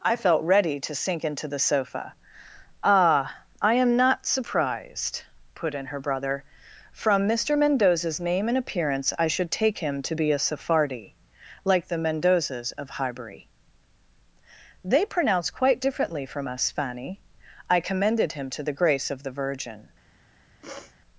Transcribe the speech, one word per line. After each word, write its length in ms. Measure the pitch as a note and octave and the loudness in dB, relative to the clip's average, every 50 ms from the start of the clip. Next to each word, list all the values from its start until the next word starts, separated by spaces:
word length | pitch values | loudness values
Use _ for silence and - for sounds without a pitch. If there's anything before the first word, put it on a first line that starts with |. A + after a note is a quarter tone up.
| - | 2
I 120 | F#3 A#3 | 0 -2
felt 260 | A#3 - F#3 E3 D#3+ | 2 4 4 4 4
ready 380 | D#3+ E3 F#3+ G3+ F#3 E3 C#3+ C#3+ | 4 4 4 4 4 2 -4 -4
to 160 | - - F#3+ | -6 -6 -6
sink 280 | - - - F3 D#3+ E3+ | -4 -4 -4 -4 -2 -2
into 240 | D3+ D3+ - - | -4 -4 -4 -6
the 120 | C#3+ C#3+ C3+ | -6 -4 -2
sofa. 560 | - - D3+ C#3 C3 - - - - - - _ - - - - - - - - - - - - - | 0 0 0 0 0 -4 -8 -10 -10 -10 -16 _ -20 -20 -20 -20 -20 -20 -20 -20 -20 -20 -16 -2 2
"Ah, 540 | G3 G3+ F#3+ F3+ E3+ D#3 C#3+ C3+ C3 - - - _ _ - | 4 6 6 6 6 4 4 2 -2 -10 -16 -20 _ _ -2
I 140 | - G#3+ A#3 | 0 2 4
am 220 | B3 B3+ B3 A#3+ | 4 4 2 4
not 280 | A#3+ B3+ C4 - - - | 4 4 2 2 0 -2
surprised," 960 | - - C4 A#3+ - - F3+ D3 C3 A#2+ A2 - - - - - - - - - _ - - - - _ | -4 -4 -4 -4 -2 -2 0 0 0 -2 -6 -8 -12 -10 -8 -8 -8 -8 -10 -14 _ -20 -20 -20 -20 _
put 220 | - - D#3+ C#3 | -6 -6 -6 -4
in 100 | C#3 C3+ | -6 -8
her 140 | C3 D3 C#3 | -8 -8 -6
brother. 440 | C3+ C#3+ C3+ C3+ C#3 C3+ C#3 C#3 - - - - - - - - - - | -4 -2 -2 -2 -2 -2 -4 -4 -6 -16 -20 -20 -20 -20 -20 -20 -20 -20
"From 360 | - - - A3 G3+ G3 G3 | -18 -2 2 2 4 4 4
Mister 280 | G3+ A3+ A#3 - - D4 | 2 0 0 0 0 2
Mendoza's 640 | D4 D4 D4 D4 A#3+ G#3+ F#3 F3 E3 E3+ E3 D#3 - | 2 4 4 4 4 4 4 4 2 0 -4 -4 -2
name 300 | F3 F3 F3+ F#3 G#3 A3+ | -2 -2 0 0 0 0
and 80 | A#3+ | 0
appearance 560 | C4 B3+ - - F3 D#3+ D3 C3+ C3+ C3+ - - - | -2 -2 -2 -4 -2 0 0 -2 -2 -2 -4 -2 0
I 80 | E3 | 0
should 240 | D#3+ - - F3+ E3+ | 0 0 -2 -2 -4
take 260 | - - A3 A3 G#3+ | 0 0 0 0 0
him 240 | - F3 D3 C#3 F#3 | 0 -4 -4 -4 -4
to 140 | C3+ - E3 | -4 -4 -2
be 180 | D3+ D#3 D3+ | 0 2 2
a 80 | D3 C3+ | 2 0
Sephardi 760 | - - D#3 - - - E3 D#3+ D3+ C3+ C3+ A#2 G#2 F2+ _ _ _ _ _ _ - - - - _ | 0 -4 -4 -6 0 2 2 2 2 2 -2 -10 -10 -18 _ _ _ _ _ _ -20 -20 -20 -4 _
like 240 | F#3+ F#3+ F3+ - - | 2 2 2 0 -2
the 80 | F3 | -4
Mendozas 760 | E3 D#3+ D#3+ D#3 D#3 D3+ F3+ F#3 F3 D#3+ - C3+ B2 A#2+ - | 0 0 0 0 2 4 4 4 4 2 -2 -6 -6 -8 -8
of 180 | - - C#3+ C3 | -8 -8 -10 -10
Highbury. 600 | - - C3+ B2+ A#2+ B2+ A#2 G#2+ F2 - - _ _ _ _ _ _ _ _ _ _ _ _ _ _ _ _ _ _ _ _ - - - - - - - - | -6 -4 -4 -4 -4 -8 -12 -12 -14 -18 -20 _ _ _ _ _ _ _ _ _ _ _ _ _ _ _ _ _ _ _ _ -20 -20 -20 -20 -20 -20 -12 -2
They 180 | F#3 A3 D#4 G4+ | 2 2 2 2
pronounce 460 | - - F4+ D#4 A#3 F#3+ F3+ E3+ - | 2 0 0 2 4 2 2 0 -4
quite 320 | - - C4 A3 - - | -2 2 2 2 2 2
differently 440 | - C4+ C4 - B3 - E3+ D3 C3+ | 0 -2 0 0 -4 -2 -2 -6 -6
from 220 | B2+ - C#3+ C#3 | -6 -6 -6 -6
us, 240 | B2+ B2+ B2+ - - | -6 -4 -4 -4 -4
Fanny." 480 | - - C#3+ B2+ B2 B2 B2+ D#3+ G3 - _ _ - - - - - - - - | -2 -2 -4 -4 -6 -8 -8 -10 -10 -12 _ _ -20 -20 -20 -20 -20 -20 0 2
I 120 | F3+ F3 | 2 2
commended 500 | F3 - G3 F#3 G3 G#3+ A3+ A3 G3 D3+ | 2 0 0 2 2 2 2 2 0 0
him 180 | - D3+ C3+ C3+ | -2 -6 -6 -6
to 120 | - - C#3+ | -6 -4 -4
the 160 | D3 C#3 - | -6 0 2
grace 320 | F3+ E3 C#3+ C3+ - - | 4 4 4 2 0 -6
of 120 | C#3+ B2+ C#3 | -6 -6 -6
the 80 | C#3 | -8
Virgin. 580 | B2+ C#3+ C3+ C3+ C#3 B2+ - A#2+ A2 G#2+ A2 - _ _ _ _ _ _ _ _ _ _ _ _ _ _ - - - - - - _ _ _ _ _ | -6 -4 -4 -4 -4 -6 -8 -10 -10 -14 -16 -20 _ _ _ _ _ _ _ _ _ _ _ _ _ _ -16 -16 -14 -16 -16 -20 _ _ _ _ _